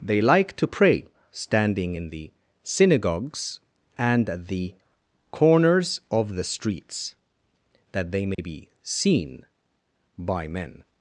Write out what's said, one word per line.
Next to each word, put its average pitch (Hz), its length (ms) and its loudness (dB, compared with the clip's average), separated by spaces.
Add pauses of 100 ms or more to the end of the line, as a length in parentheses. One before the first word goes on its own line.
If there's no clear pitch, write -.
They 104 160 0
like 160 360 4
to - 100 0
pray 151 480 2 (220)
standing 101 640 0
in 85 160 -8
the 78 220 -12 (300)
Synagogues 123 960 0 (380)
and 120 300 2
at 87 200 -8
the 92 260 -4 (580)
corners 165 720 4 (100)
of 107 240 -2
the 90 80 -4
streets, - 720 -8 (800)
that 87 180 -4
they 98 140 -2
may 95 160 -4
be 80 280 -12 (140)
seen 90 600 -2 (760)
by 90 300 -4
men. 82 340 -10 (180)